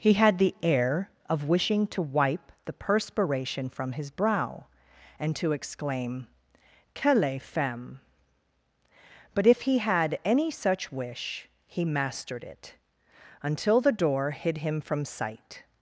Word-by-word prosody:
He 215 -1 +7
had 210 -2 +6
the 190 -1 +4
air 155 +4 +2 0.2
of 160 -2 0
wishing 180 +7 +3
to 185 - -3
wipe 150 +1 0
the - - -7
perspiration 155 - -1
from 130 0 -6
his 145 +2 -7
brow 210 +8 -1 0.5
and 155 +1 -2
to 160 +1 -1
exclaim, 130 -3 -4 0.7
"Quelle 210 - +3
femme!" 130 -3 -4 1.3
But 200 +3 +4
if 240 0 +8
he 265 -1 +3
had 175 -9 +1
any 280 - +3
such 190 - -1
wish 125 -2 -6 0.2
he 175 - -3
mastered 135 -5 -3
it - - -16 0.7
until 150 +11 +3
the 285 - +5
door 145 - +1
hid 160 +3 -3
him 155 0 -2
from 145 -1 -3
sight. 110 -5 -8
155 Hz, 135 wpm, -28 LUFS, 135-200 Hz, 1.3 s, if